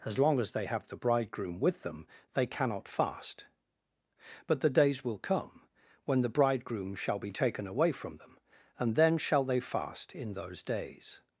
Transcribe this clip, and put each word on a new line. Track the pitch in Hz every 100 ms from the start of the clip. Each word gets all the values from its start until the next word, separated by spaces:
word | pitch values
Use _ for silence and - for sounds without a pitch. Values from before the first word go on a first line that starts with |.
As | 113 107
long | 143 139
as | 104
they | -
have | 95 120 -
the |
bridegroom | 92 123 120 110 - 92 90
with | 147 -
them, | 87 78 82 - _
they | -
cannot | 127 - 127 101 -
fast. | - 113 - - - - _ _ _ _ _ _ _ - - -
But | 143
the | 151
days | 135 143 135
will | 123 104
come, | - 185 - - _ _ _ _
when | - 131
the | 120
bridegroom | 131 135 135 - 110 95
shall | 98 - 104
be | 104
taken | 98 127 - 98
away | 110 170
from | - 85 78
them, | - - _ _ _ -
and | 120
then | 117 160 160
shall | - 147
they | 131 127
fast | - 104 73 - -
in | 175 113
those | 92 90 90
days. | - 110 82 - - - _ _